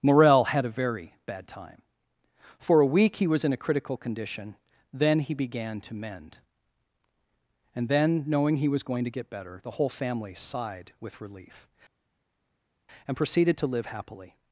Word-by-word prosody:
Morel 140 -2 +8
had 140 +1 0
a - - -3
very 115 -7 -5
bad - - -11
time. - - -17 0.7
For 165 -3 +4
a 145 - +7
week 190 +9 +4
he 195 - +1
was 155 -1 +1
in 145 -3 +2
a - - -3
critical 140 -2 -3
condition. 110 -3 -8 0.4
Then 150 +3 +3
he 155 +1 -4
began 120 -6 -6
to 105 - -15
mend. 105 -7 -12 1.4
And 120 -1 -3
then, 150 +3 +2
knowing 150 +1 +2
he 145 +2 0
was 140 -1 -1
going 125 -1 -3
to 120 - -5
get 125 0 -9
better, 90 -2 -13
the - - -10
whole 145 -3 -1
family 120 -7 -6
sighed 95 0 -7
with - - -14
relief, 100 -3 -18 1.4
and 135 -2 -5
proceeded 170 +2 +2
to 150 - -1
live 120 -3 -4
happily. 95 -4 -13
130 Hz, 165 wpm, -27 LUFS, 110-150 Hz, 1.4 s, Morel